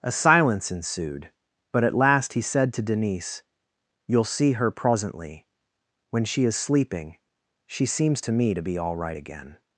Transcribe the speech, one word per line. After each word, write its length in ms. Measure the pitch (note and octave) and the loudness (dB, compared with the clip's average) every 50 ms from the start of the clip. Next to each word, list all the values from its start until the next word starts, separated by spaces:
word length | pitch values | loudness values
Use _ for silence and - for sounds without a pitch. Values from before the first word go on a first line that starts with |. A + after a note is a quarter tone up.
| - | -4
A 80 | B2 | -4
silence 600 | A#2+ - - E3 D#3+ E3+ D#3+ C3 G#2+ F#2+ - - | -4 4 6 8 8 8 8 4 2 0 -4 -6
ensued, 580 | A2+ - E2 - - F#2 E2 D2+ C#2+ C#2+ D2 - _ _ _ _ _ _ _ _ | -8 -8 -8 -8 -6 -4 -4 -4 -6 -8 -12 -14 _ _ _ _ _ _ _ _
but 120 | - B2 A#2 | 0 2 2
at 100 | A#2 - | 2 2
last 400 | A#2 C3 C#3 C#3 C#3 B2+ - - | 4 4 6 4 4 2 -2 -4
he 80 | B2 | -4
said 320 | A2 - - C#3 C3 B2+ A#2 | -4 0 0 0 0 2 0
to 80 | - | -4
Denise: 640 | A2 G#2+ A2 G#2+ A2 G#2 F#2+ F2+ - - - - _ _ _ _ _ _ _ _ _ _ _ _ _ | -2 -2 -2 0 0 -2 -2 -4 -8 -10 -14 -14 _ _ _ _ _ _ _ _ _ _ _ _ _
"You'll 160 | - A#2+ A#2 A2+ | 0 2 2 2
see 300 | - - - D3 C#3+ B2+ | 0 0 2 2 2 2
her 180 | A2 B2 A2 | 2 0 -2
presently. 760 | - - - B2 A#2+ G#2 G#2 F#2+ - E2+ E2+ D2+ D#2 D#2 _ _ _ _ _ _ _ _ _ _ _ _ _ _ | -2 0 2 2 2 2 0 -6 -8 -10 -14 -14 -14 -18 _ _ _ _ _ _ _ _ _ _ _ _ _ _
When 160 | - A#2 A2 | -2 -2 -2
she 200 | - - C#3 C3 | -2 0 0 0
is 100 | A#2 G#2+ | 0 0
sleeping, 640 | - - - C#3+ C#3+ C3 _ F#2+ E2+ D#2 D#2+ E2+ _ _ _ _ _ _ _ _ _ _ | -2 -2 0 2 2 2 _ -4 -8 -8 -12 -16 _ _ _ _ _ _ _ _ _ _
she 180 | _ - - C#3 | _ -4 -4 -4
seems 360 | B2 - - D#3 D#3 D3 - | -2 0 0 0 0 0 -2
to 100 | - - | -2 -2
me 220 | A2+ A#2+ A#2+ A2+ F#2+ | 0 2 2 0 0
to 80 | F2 | -2
be 160 | E2 F#2 F2 | -4 -4 -4
all 180 | F2 E2+ E2+ E2+ | -4 -4 -4 -4
right 220 | E2+ E2+ E2 D#2+ | -4 -6 -6 -8
again." 420 | D2+ C#2+ C#2+ D2 D2+ C2+ C#2 D#2 _ _ _ _ | -10 -12 -12 -14 -14 -16 -18 -20 _ _ _ _